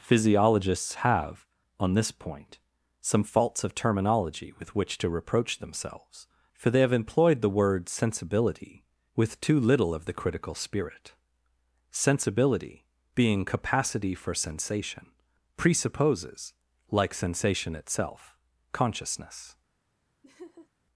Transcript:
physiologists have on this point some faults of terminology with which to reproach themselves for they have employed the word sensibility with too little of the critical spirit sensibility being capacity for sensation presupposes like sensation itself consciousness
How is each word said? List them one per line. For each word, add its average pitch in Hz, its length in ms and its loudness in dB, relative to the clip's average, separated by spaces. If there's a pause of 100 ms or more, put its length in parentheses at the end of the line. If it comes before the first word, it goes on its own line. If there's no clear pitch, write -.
physiologists 104 920 4
have 85 500 0 (340)
on 92 140 0
this 110 180 2
point - 460 -14 (440)
some 104 220 0
faults - 400 0
of - 120 -6
terminology 101 840 0
with - 160 -16
which 101 220 -2
to 90 140 -2
reproach 110 480 -2
themselves - 680 -14 (280)
for - 160 0
they 131 100 4
have 127 120 4
employed 127 500 2
the 104 100 2
word 98 340 2
sensibility 104 1000 -2 (280)
with 113 260 0
too 151 200 2
little 113 320 4
of 80 140 -6
the - 80 -6
critical 80 400 -6
spirit - 580 -8 (760)
sensibility 120 960 0 (280)
being 107 300 2
capacity 101 720 -2
for 90 220 -8
sensation - 720 -6 (480)
presupposes 127 1000 0 (380)
like 101 200 2
sensation 90 640 -2
itself - 640 -8 (340)
consciousness - 840 -6 (1400)